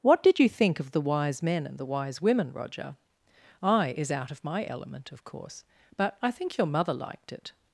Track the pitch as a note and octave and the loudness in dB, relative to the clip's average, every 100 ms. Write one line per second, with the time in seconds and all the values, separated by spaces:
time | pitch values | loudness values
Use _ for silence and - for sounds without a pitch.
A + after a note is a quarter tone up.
0 | B3 E4+ F#4+ F#4 B3 - G3+ D#3 C3+ D#3+ | 6 8 6 6 4 6 2 2 -2 -2
1 | C#3+ D3 D3 C#3 E3 E3+ C3+ C3+ C3+ C#3 | 0 0 0 -2 -2 -2 -4 -8 -6 -4
2 | C#3 B2+ G3 B3 C#3 - A#2+ - C3+ C#3 | -4 0 2 2 0 -6 -8 -8 -10 -12
3 | _ _ _ _ - _ F#3 A3 D3 B2+ | _ _ _ _ -20 _ 2 2 2 -2
4 | C#3+ C#3 B2+ C#3+ D3 F#3+ - B2 - C3+ | -2 -2 -4 -8 -6 -4 -4 -8 -10 -12
5 | C3 C3+ - - - - _ _ _ - | -14 -18 -16 -14 -14 -18 _ _ _ -4
6 | G3 - B3 - F#4 - E3+ D3+ E3+ B2+ | -4 0 -4 -2 -6 0 0 2 0 -4
7 | - - - - - _ _ | -8 -12 -16 -16 -16 _ _